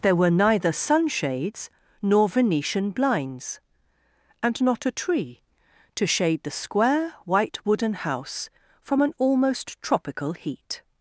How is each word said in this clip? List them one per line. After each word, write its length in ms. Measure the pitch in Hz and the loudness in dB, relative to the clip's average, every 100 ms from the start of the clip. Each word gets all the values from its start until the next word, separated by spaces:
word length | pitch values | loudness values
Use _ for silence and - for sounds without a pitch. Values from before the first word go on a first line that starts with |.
There 140 | 202 | 4
were 160 | 175 175 | 4 4
neither 400 | 170 208 214 175 | 4 4 4 0
sunshades 960 | - - 311 320 - 143 131 170 - - _ _ _ | -2 0 2 2 -2 -4 -4 -6 -8 -18 _ _ _
nor 260 | 196 208 208 | 2 4 4
Venetian 640 | 247 240 151 - 196 202 | 2 2 2 0 -2 -4
blinds, 680 | 190 269 196 135 127 - - _ _ _ _ _ _ _ _ | -2 0 0 -4 -10 -12 -16 _ _ _ _ _ _ _ _
and 180 | 240 226 | -4 2
not 280 | 254 240 262 | 0 2 -2
a 40 | |
tree 520 | - - 330 131 120 _ _ _ _ _ | -4 -2 -2 -4 -12 _ _ _ _ _
to 140 | - 196 | -4 -2
shade 340 | - 170 160 | 0 0 0
the 80 | - | -4
square 640 | - - 202 233 294 330 - | -10 -4 0 2 2 -2 -8
white 340 | - 190 220 - | -2 0 0 -4
wooden 300 | - 214 220 | -2 0 0
house 540 | 196 165 127 - - - _ _ _ | -2 -4 -6 -8 -12 -14 _ _ _
from 220 | - 277 | -2 0
an 140 | 285 - | 0 0
almost 640 | 262 262 269 254 - - | 2 4 2 0 -8 -14
tropical 520 | - - - - 147 | -2 -2 -2 -6 -6
heat. 500 | 165 156 127 _ - _ _ | -4 -8 -8 _ -16 _ _